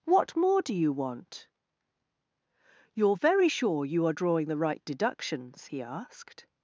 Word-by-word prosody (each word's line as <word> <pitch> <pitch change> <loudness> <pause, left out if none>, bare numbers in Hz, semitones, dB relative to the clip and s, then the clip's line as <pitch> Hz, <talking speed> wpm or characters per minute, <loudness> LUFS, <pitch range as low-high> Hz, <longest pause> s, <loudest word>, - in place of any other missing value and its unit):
What 365 +2 +3
more 375 +3 +3
do 240 - -4
you 160 -5 +1
want?" 135 -3 -8 1.5
"You're 205 -2 +3
very 340 - +4
sure 195 - 0
you 165 +3 0
are 160 - +2
drawing 165 -1 0
the 155 -1 -3
right 155 -2 -2
deductions?" 130 -2 -5
he 140 -3 -8
asked. 470 - -13
165 Hz, 145 wpm, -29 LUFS, -, 1.5 s, very